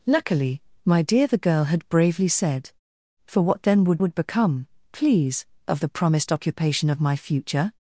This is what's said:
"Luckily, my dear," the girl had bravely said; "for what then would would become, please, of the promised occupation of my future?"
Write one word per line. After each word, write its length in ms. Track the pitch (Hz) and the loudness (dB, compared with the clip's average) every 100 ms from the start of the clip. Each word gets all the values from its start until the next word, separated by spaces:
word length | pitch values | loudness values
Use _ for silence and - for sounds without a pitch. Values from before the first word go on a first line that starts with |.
| - | 0
"Luckily, 560 | 311 - 160 135 135 - - | 0 0 -2 -2 -6 -12 -6
my 200 | - 170 | 0 2
dear," 240 | 156 233 285 | 2 0 2
the 100 | 208 | 0
girl 280 | 180 156 | 0 0
had 220 | 147 170 - | 0 -2 0
bravely 400 | 165 170 170 185 | 2 2 0 -2
said; 440 | - 170 131 - _ _ _ _ _ _ | -2 -2 -4 -10 _ _ _ _ _ _
"for 140 | 202 | -2
what 200 | 175 - | 0 0
then 200 | 208 202 | 2 4
would 180 | 180 170 | 2 2
would 160 | 185 | 0
become, 540 | 170 165 226 208 131 131 - _ | -2 -4 0 0 0 -6 -18 _
please, 560 | - 302 208 135 131 - - - | -2 2 2 2 -4 -12 -14 -6
of 120 | 151 | -4
the 100 | 156 | -4
promised 420 | - 170 156 - | -2 0 0 0
occupation 600 | 156 165 - 156 143 151 | -2 -4 -2 -2 0 -2
of 100 | 147 | 0
my 160 | 147 143 | -2 -2
future?" 560 | - 143 - 143 196 _ _ | -2 -4 -2 -4 -4 _ _